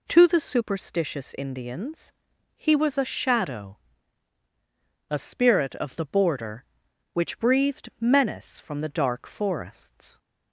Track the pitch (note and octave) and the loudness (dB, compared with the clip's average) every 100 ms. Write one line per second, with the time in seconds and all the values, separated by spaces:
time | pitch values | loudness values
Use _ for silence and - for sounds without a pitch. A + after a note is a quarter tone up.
0 | - E4+ F4 E4+ - B3 - G3 - F3 | 6 8 8 6 0 -2 -2 -6 -4 -4
1 | D#3 C#3+ - - C#3 C3 B2 C3 B3+ D#4+ | -4 -6 -10 -8 -8 -6 -8 -6 -8 -10
2 | - _ _ _ _ _ - D4+ D4+ C#4 | -18 _ _ _ _ _ 2 2 2 0
3 | C4 - - A#3+ F3+ A#2 G2 G2+ _ _ | -4 -4 0 0 0 -6 -10 -16 _ _
4 | _ _ _ _ _ _ _ _ _ _ | _ _ _ _ _ _ _ _ _ _
5 | _ D3 - - B3 G3 C3+ - C#3+ - | _ -6 -6 2 4 4 0 -4 -6 -4
6 | D3+ G3 F#3 C3+ A2 A2+ _ _ _ _ | -2 2 2 0 -6 -10 _ _ _ _
7 | _ F3 E3+ - A#3 C4 C#4 C4+ - _ | _ -2 -2 0 2 2 2 -4 -16 _
8 | A#3 C#4 A#3+ G2 - - - D3 D3+ - | 2 4 2 -4 -12 -18 -8 -6 -4 0
9 | C3+ A#2+ - - G#3 D3+ F#2 - - _ | 0 0 -8 -4 -2 -2 -6 -14 -20 _
10 | - - _ _ _ | -18 -18 _ _ _